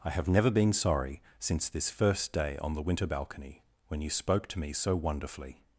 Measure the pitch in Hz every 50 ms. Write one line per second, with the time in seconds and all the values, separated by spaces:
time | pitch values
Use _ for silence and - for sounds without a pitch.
0 | - 80 69 92 76 92 92 104 107 127 104 110 107 107 104 - - 98 78 69
1 | 65 67 73 - _ - _ _ - - 87 78 - - - 78 - - - -
2 | 110 101 98 - - - - 85 76 73 71 - - 76 78 76 76 87 90 -
3 | 101 80 76 69 69 - - - 69 67 69 - _ _ _ _ _ _ 78 76
4 | 76 76 - - - - 92 101 - - - 90 76 73 71 - - 98 92 87
5 | 78 80 76 71 - 71 - - 69 65 - _ _ _ _